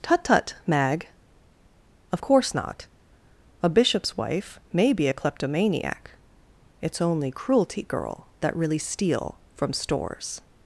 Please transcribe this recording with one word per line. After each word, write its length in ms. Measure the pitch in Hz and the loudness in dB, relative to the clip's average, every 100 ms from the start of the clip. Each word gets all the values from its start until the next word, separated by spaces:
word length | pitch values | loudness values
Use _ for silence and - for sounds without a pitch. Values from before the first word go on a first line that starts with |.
Tut 220 | - 349 | 2 0
tut, 320 | - 220 - - | 4 2 2 -8
Mag! 420 | - 147 135 156 - - _ - _ _ - _ _ _ _ | 0 2 2 0 -6 -20 _ -20 _ _ -20 _ _ _ _
Of 120 | 180 | -6
course 340 | - 269 247 | 4 4 4
not. 320 | 143 - - - _ _ - - - - - | -4 -6 -10 -18 _ _ -20 -20 -20 -20 -2
A 60 | 175 | 2
bishop's 480 | 175 254 202 - - | 4 4 0 -4 -4
wife 420 | 110 160 - - - | -4 -4 -6 -20 -4
may 200 | 165 240 | 2 4
be 160 | 202 143 | 4 2
a 60 | |
kleptomaniac; 1040 | 135 147 - 135 151 208 160 69 - - - - - _ - - _ | 0 -4 -2 -2 0 0 0 -4 -8 -14 -20 -20 -20 _ -20 -20 _
it's 200 | 165 - | -8 -2
only 300 | 170 160 139 | 0 0 -2
Cruelty 520 | - - 262 175 - | -6 2 2 2 -4
girl 460 | - - 57 - - _ | -6 -6 -4 -10 -14 _
that 140 | 151 | -4
really 240 | - 160 156 | 0 -2 -2
steal 600 | - - 190 127 - - - | -4 -2 0 0 -2 -10 -20
from 180 | - 143 | -6 -4
stores. 680 | 147 - 151 82 - - - - _ | -4 -2 -2 -4 -8 -12 -14 -16 _